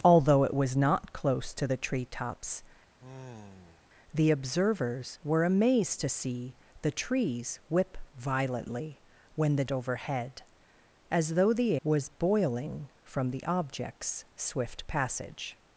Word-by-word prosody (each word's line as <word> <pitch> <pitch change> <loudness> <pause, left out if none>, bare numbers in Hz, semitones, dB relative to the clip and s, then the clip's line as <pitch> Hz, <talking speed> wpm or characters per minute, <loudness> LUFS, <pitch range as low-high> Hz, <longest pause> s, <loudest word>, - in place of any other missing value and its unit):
Although 155 -6 +9
it 135 - +1
was 135 -2 +1
not 140 +1 +3
close 135 -4 -1
to 140 - -2
the 130 -1 0
treetops, 130 -2 -5 1.5
the 155 0 +5
observers 135 - 0
were 160 +2 +3
amazed 210 +3 +4
to 145 - 0
see 125 -1 -4 0.2
the 155 - +1
trees 145 - -1
whip 185 +3 +1 0.2
violently 130 +1 -3 0.3
when 155 -2 +3
the 140 -1 +1
overhead, 130 0 -4 0.7
as 165 -1 +1
though 190 +6 +6
the 235 -6 +2
was 150 -2 +1
boiling 165 - 0 0.2
from 130 -3 -2
the 130 - -7
object's 170 -5 -3
swift - - -4
passage. - - -3
145 Hz, 120 wpm, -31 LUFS, 130-170 Hz, 1.5 s, Although